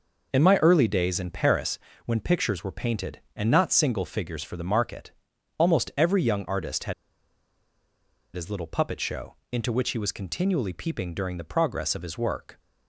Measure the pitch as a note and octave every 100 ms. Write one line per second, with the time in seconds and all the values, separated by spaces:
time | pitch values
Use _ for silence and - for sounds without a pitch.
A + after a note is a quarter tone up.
0 | _ _ _ C3 E3+ G3 E3 F3 A2 F#2+
1 | F2+ F2+ F2+ - D3 F2 - - - -
2 | - A2+ - C3 - F#2 G2 - A#2+ A2+
3 | E2 - _ - A2 D#3 F#3 - C#3+ G#2+
4 | F2+ - E2+ D#2+ - F2 F2 G#2+ A#2+ -
5 | - _ _ _ _ - F3 D3+ - -
6 | E3+ G3 B2+ G2+ G2 G2 D2+ - - F#2
7 | _ _ _ _ _ _ _ _ _ _
8 | _ _ _ F2+ F2 G2 E2 - D#3 F#2
9 | - C#2+ - _ _ B2 A#2 A#2 B2+ A#2
10 | G#2 - F#2+ - F#3+ F3 G2+ F2 E3 D#3+
11 | F2 E2+ F#2 F2+ E2+ E3+ D#3 D2+ D#2 -
12 | E2+ - A#2 C#2 - - _ _